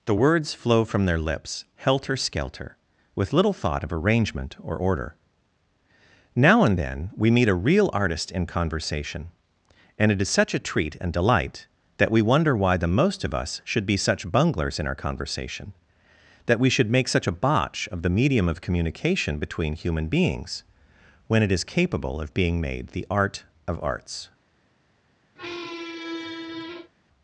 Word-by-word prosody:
The 105 Hz, -, +2 dB
words 150 Hz, +8 st, +3 dB
flow 115 Hz, -2 st, +2 dB
from 105 Hz, -2 st, 0 dB
their 85 Hz, -3 st, +1 dB
lips 80 Hz, 0 st, -5 dB
helter 135 Hz, 0 st, 0 dB
skelter, 130 Hz, -, -5 dB, 0.4 s
with 100 Hz, +6 st, -2 dB
little 195 Hz, +6 st, +5 dB
thought 85 Hz, -, -3 dB
of -, -, -8 dB
arrangement 85 Hz, -5 st, 0 dB
or -, -, -6 dB
order. 90 Hz, -9 st, -2 dB, 1.2 s
Now -, -, +8 dB
and -, -, +4 dB
then 70 Hz, +9 st, -5 dB
we 110 Hz, +2 st, +3 dB
meet 120 Hz, 0 st, +5 dB
a 90 Hz, -3 st, +2 dB
real 185 Hz, -, +5 dB
artist 95 Hz, -6 st, -1 dB
in 90 Hz, -2 st, -3 dB
conversation, 80 Hz, -2 st, -5 dB, 0.7 s
and 105 Hz, 0 st, +5 dB
it 100 Hz, -, -1 dB
is 100 Hz, -, 0 dB
such 210 Hz, -, +3 dB
a 160 Hz, -, 0 dB
treat 80 Hz, -10 st, -3 dB
and 85 Hz, -3 st, -5 dB
delight -, -, +1 dB, 0.3 s
that 100 Hz, +1 st, +3 dB
we 115 Hz, -, +6 dB
wonder 135 Hz, +7 st, +4 dB
why 95 Hz, -4 st, +3 dB
the 85 Hz, -1 st, -1 dB
most 190 Hz, -, +2 dB
of -, -, -4 dB
us -, -, -4 dB
should 115 Hz, -6 st, -2 dB
be 100 Hz, -, +2 dB
such -, -, 0 dB
bunglers -, -, +1 dB
in -, -, -4 dB
our -, -, -3 dB
conversation, 65 Hz, +5 st, -7 dB, 0.7 s
that 120 Hz, 0 st, +3 dB
we 130 Hz, -, +5 dB
should 110 Hz, -3 st, +3 dB
make 130 Hz, +1 st, +3 dB
such -, -, +2 dB
a -, -, +1 dB
botch -, -, 0 dB
of 90 Hz, -2 st, -8 dB
the 90 Hz, -, 0 dB
medium 115 Hz, -, +3 dB
of 80 Hz, +1 st, -5 dB
communication 85 Hz, -, -1 dB
between 75 Hz, 0 st, -4 dB
human 80 Hz, -2 st, -3 dB
beings, -, -, -1 dB, 0.6 s
when 110 Hz, 0 st, +4 dB
it 100 Hz, -2 st, +2 dB
is 90 Hz, -1 st, +1 dB
capable 90 Hz, -, -2 dB
of 80 Hz, 0 st, -9 dB
being 85 Hz, -3 st, +1 dB
made 65 Hz, -5 st, -6 dB
the -, -, -8 dB
art 100 Hz, +1 st, -1 dB, 0.2 s
of -, -, -6 dB
arts. -, -, -6 dB
100 Hz, 165 wpm, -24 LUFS, 85-120 Hz, 1.2 s, Now